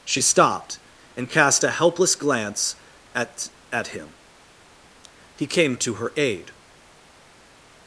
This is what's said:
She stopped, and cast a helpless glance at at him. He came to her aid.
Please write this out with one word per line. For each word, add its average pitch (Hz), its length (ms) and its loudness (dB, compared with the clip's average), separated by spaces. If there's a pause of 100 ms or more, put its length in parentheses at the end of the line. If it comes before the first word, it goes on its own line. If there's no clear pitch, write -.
She - 180 -2
stopped, 123 580 2 (360)
and 123 140 -6
cast 143 340 4
a 135 80 2
helpless 170 440 2
glance 117 600 -2 (380)
at - 360 -6 (240)
at 117 160 -4
him. 78 240 -12 (1300)
He 151 80 -4
came 143 320 0
to 117 160 -4
her 113 240 -6
aid. 110 340 -4 (1300)